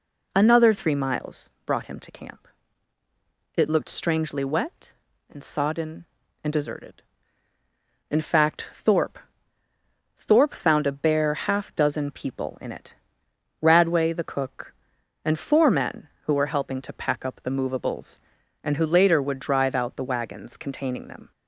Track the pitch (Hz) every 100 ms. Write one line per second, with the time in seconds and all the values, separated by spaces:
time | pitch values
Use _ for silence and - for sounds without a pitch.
0 | _ _ _ 190 220 240 233 208 160 143
1 | 135 127 - - - _ - 131 - 139
2 | - - - - _ _ _ _ _ _
3 | _ _ _ _ _ - 147 156 - -
4 | - 160 156 143 139 156 294 _ - _
5 | _ _ _ 143 - - 147 160 156 165
6 | - _ _ _ - 156 139 - - -
7 | _ _ _ _ _ _ _ _ _ _
8 | _ 156 - 160 151 - - - - 190
9 | - - _ _ _ _ _ _ _ _
10 | _ _ - 214 285 - 165 151 143 139
11 | 160 156 151 151 - 202 - - 147 147
12 | 143 - 135 - 78 - 120 92 - _
13 | _ _ _ _ _ _ 160 165 165 170
14 | 165 165 - - 135 - - _ _ _
15 | _ _ 160 156 - 302 311 156 120 -
16 | - _ - 143 143 147 - 131 - -
17 | - 131 131 - 131 135 131 131 131 80
18 | - - _ _ _ _ 147 143 156 170
19 | 190 160 139 135 - 135 135 127 123 -
20 | 131 123 117 - 101 - - - 131 120
21 | 65 - - _